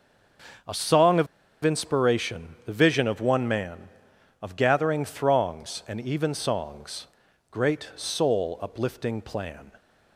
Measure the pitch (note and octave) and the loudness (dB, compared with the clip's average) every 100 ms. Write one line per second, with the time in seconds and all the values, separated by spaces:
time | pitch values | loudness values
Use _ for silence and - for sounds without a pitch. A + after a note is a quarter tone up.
0 | _ _ _ _ - - - G#2 - D#3 | _ _ _ _ -20 -18 -10 -6 4 6
1 | E3+ F3 D3 _ _ _ D#3 D3+ - C#3+ | 8 6 0 _ _ _ -2 -2 -2 2
2 | B2 A#2+ - E2+ E2 - - G#2+ D#3+ C#3 | 4 2 -2 -8 -14 -14 -12 4 4 4
3 | A#2 G#2 A#2 C3 A#2+ A2 F#2 E2 F#2 - | 0 0 0 2 2 -2 -2 -10 -18 -20
4 | _ _ _ _ G2 F#2 B2+ C#3+ D#3 D3+ | _ _ _ _ -14 0 2 4 2 0
5 | C#3+ - C#3 C#3 F#2+ D#2 - - - G#2+ | -4 -2 2 4 2 -6 -12 -14 -10 -8
6 | B2+ D3 D3+ C#3+ - G#2 D2 D2 D2 - | -6 -2 -2 -2 -2 -2 -4 -14 -14 -14
7 | - _ _ _ _ G#2+ C3+ D3+ - - | -16 _ _ _ _ -2 -2 -2 -8 -12
8 | - - D3+ G#2 E2+ - G2+ - B2 - | -8 -2 0 2 -2 -6 -10 -4 -6 -4
9 | A#2+ A2 - G#2+ F#2 D2 C#2+ - _ _ | -6 -6 -8 -8 -8 -12 -20 -20 _ _
10 | _ | _